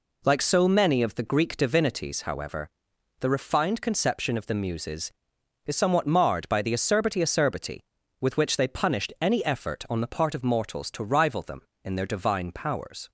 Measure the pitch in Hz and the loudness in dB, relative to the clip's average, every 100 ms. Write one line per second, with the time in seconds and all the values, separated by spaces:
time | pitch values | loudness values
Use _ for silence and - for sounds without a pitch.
0 | _ _ - 139 - 180 185 196 190 131 | _ _ 0 2 4 4 6 4 4 4
1 | 113 - 113 139 165 - 131 160 147 - | 2 -2 0 2 0 0 2 2 2 -2
2 | 71 69 - 71 73 78 76 _ _ _ | -6 -6 -6 -6 -6 -6 -8 _ _ _
3 | _ _ 131 135 - 151 165 226 - - | _ _ -2 -2 0 0 2 0 -2 0
4 | 135 - - 117 - 107 95 82 - 78 | 0 -2 -2 -2 -2 -2 -2 -4 -6 -6
5 | - _ _ _ _ _ - - 185 175 | -8 _ _ _ _ _ -6 0 2 2
6 | - 175 151 87 - 107 113 117 - 214 | 2 4 4 0 0 0 0 0 2 2
7 | 214 190 160 - 143 - - - _ _ | 2 0 0 2 2 0 -8 -12 _ _
8 | _ _ 127 - 151 - 127 - 190 110 | _ _ 0 0 0 0 -2 0 0 0
9 | - - 180 233 151 131 - 73 - 113 | -4 -2 0 2 0 -4 -4 -8 -4 -2
10 | 120 - 156 147 123 117 110 76 71 - | -2 -2 -2 0 0 0 -2 -6 -8 -8
11 | 107 143 160 104 78 69 _ _ 95 92 | 0 2 2 -2 -6 -12 _ _ -4 -4
12 | 95 101 107 98 90 - 151 107 - - | -2 0 0 0 -2 -6 -4 -4 -6 -14
13 | - | -14